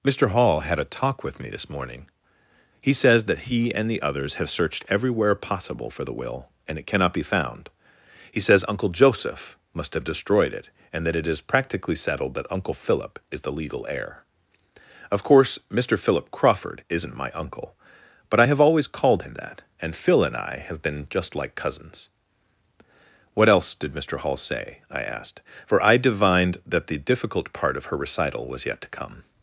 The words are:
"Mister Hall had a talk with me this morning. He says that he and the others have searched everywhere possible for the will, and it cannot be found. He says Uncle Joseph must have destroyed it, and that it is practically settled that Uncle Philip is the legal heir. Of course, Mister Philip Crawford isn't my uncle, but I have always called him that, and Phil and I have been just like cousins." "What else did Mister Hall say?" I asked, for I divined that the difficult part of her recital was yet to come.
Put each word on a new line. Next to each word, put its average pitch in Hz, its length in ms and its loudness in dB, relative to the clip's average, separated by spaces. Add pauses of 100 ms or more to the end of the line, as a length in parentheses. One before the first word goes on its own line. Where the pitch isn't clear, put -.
"Mister 135 260 2
Hall 95 320 4
had 78 180 -2
a 71 60 -2
talk - 380 -4
with 67 160 -8
me 62 100 -10
this - 200 -8
morning. 65 380 -10 (720)
He 139 140 0
says 117 320 6
that 87 200 -2
he 120 260 0
and 110 180 -2
the 113 120 -2
others 69 340 -4
have 80 140 -4
searched - 400 -2
everywhere 110 460 2
possible 62 560 -8
for - 120 -10
the 62 100 -8
will, 62 360 -8 (180)
and 78 120 -8
it 71 80 -14
cannot 92 260 2
be 90 80 -2
found. 64 480 -4 (640)
He - 80 -4
says 98 280 6
Uncle 104 220 -2
Joseph - 680 2 (180)
must - 180 -6
have 78 100 -4
destroyed 80 520 2
it, - 160 -12 (200)
and 82 140 -6
that 82 100 0
it 80 120 -2
is 78 120 -2
practically - 540 -2
settled 69 400 -4
that 67 180 -8
Uncle 95 220 -4
Philip - 460 -2 (100)
is - 140 -10
the 73 80 -4
legal 73 340 -6
heir. 65 380 -8 (880)
Of 101 100 0
course, 135 380 6 (100)
Mister 113 280 0
Philip 92 340 0
Crawford - 580 0
isn't 73 260 -4
my 64 160 -8
uncle, - 440 -10 (560)
but 107 80 6
I 120 80 8
have 139 160 2
always 156 260 6
called 117 360 2
him 65 100 -14
that, - 300 -14 (180)
and 82 160 -6
Phil 156 260 4
and 64 140 -2
I 50 280 -8
have 80 160 -10
been 73 280 -6
just - 260 -4
like 69 220 -6
cousins." - 500 -8 (1300)
"What 110 160 6
else 95 260 4
did 73 180 -6
Mister 73 260 -6
Hall 69 180 -4
say?" 58 420 -4 (100)
I 67 120 -6
asked, - 400 -8 (260)
for 101 160 4
I 110 140 8
divined 98 680 4
that 85 220 -2
the 80 120 -4
difficult - 520 -2
part 67 240 -2
of - 120 -8
her 78 100 -4
recital 69 500 -2
was 65 180 -10
yet 57 180 -6
to - 60 -14
come. - 360 -12 (180)